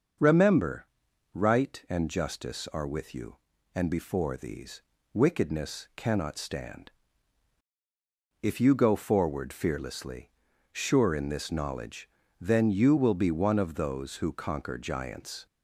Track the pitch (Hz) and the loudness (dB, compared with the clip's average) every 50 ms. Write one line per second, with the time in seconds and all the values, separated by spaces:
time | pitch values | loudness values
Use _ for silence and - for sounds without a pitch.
0 | _ _ _ _ 147 151 160 170 190 208 196 131 87 71 62 - - _ _ _ | _ _ _ _ 6 6 8 8 8 6 6 4 2 0 -6 -8 -14 _ _ _
1 | _ _ _ _ _ _ _ 85 98 107 113 123 135 - - - _ _ 90 87 | _ _ _ _ _ _ _ 0 2 4 4 4 2 -2 -8 -20 _ _ -2 -2
2 | 82 78 - 90 78 73 - - - 64 62 - - - - 80 76 71 73 76 | -2 -2 -2 -4 -4 -4 -6 -10 -10 -10 -10 -10 -10 -8 -8 -8 -6 -4 -6 -6
3 | - - - 65 57 55 - _ _ _ _ _ _ _ _ 92 90 82 80 82 | -8 -8 -12 -12 -12 -12 -16 _ _ _ _ _ _ _ _ -2 -2 0 -2 -4
4 | - - - 95 82 71 65 65 - 58 52 - 62 - - - _ _ _ _ | -4 -4 -2 -2 -2 -2 -4 -8 -10 -12 -12 -12 -14 -16 -18 -20 _ _ _ _
5 | _ _ _ 104 131 170 - - 95 76 78 78 73 - - - - _ _ - | _ _ _ 2 2 2 2 0 -2 -2 -2 -6 -6 -8 -10 -16 -18 _ _ -6
6 | - 117 110 101 80 73 - - - - - 71 62 57 - 50 50 - _ _ | -2 -2 0 0 -2 -6 -8 -10 -10 -8 -8 -10 -10 -10 -14 -16 -20 -20 _ _
7 | _ _ _ _ _ _ _ _ _ _ _ _ _ _ _ _ _ _ _ _ | _ _ _ _ _ _ _ _ _ _ _ _ _ _ _ _ _ _ _ _
8 | _ _ _ _ _ _ _ _ - 107 - - 120 135 139 123 127 110 104 - | _ _ _ _ _ _ _ _ -4 -4 0 4 4 4 6 6 6 4 4 2
9 | - - 110 98 90 80 71 69 65 65 - - - 90 73 67 67 64 - - | 2 2 2 2 2 0 -2 -6 -8 -8 -8 -4 -2 -2 -2 -2 -6 -10 -10 -10
10 | - 67 64 62 - _ _ _ _ _ _ _ _ _ _ - - - 147 135 | -12 -12 -12 -12 -16 _ _ _ _ _ _ _ _ _ _ -8 -2 2 4 4
11 | 117 92 78 73 71 71 73 71 - - 82 78 73 71 65 62 57 55 - - | 4 4 2 0 -2 -4 -4 -6 -6 -4 -4 -4 -4 -4 -6 -8 -10 -12 -16 -18
12 | - _ _ _ _ _ _ _ 90 87 113 113 113 110 101 95 117 139 151 147 | -20 _ _ _ _ _ _ _ 0 2 2 4 4 2 4 4 6 6 6 6
13 | 131 117 101 90 101 87 80 80 95 104 107 104 98 82 78 - 80 71 67 67 | 4 2 2 2 2 2 2 2 2 2 2 2 0 -2 -2 -4 -4 -2 -4 -6
14 | 69 69 - - 95 82 76 - - - 78 71 - - 64 64 64 - 73 65 | -8 -10 -8 -4 -4 -4 -4 -4 -6 -6 -6 -6 -6 -8 -10 -8 -6 -6 -6 -6
15 | 65 62 50 50 - - - - - _ _ _ | -6 -8 -10 -12 -14 -14 -16 -16 -16 _ _ _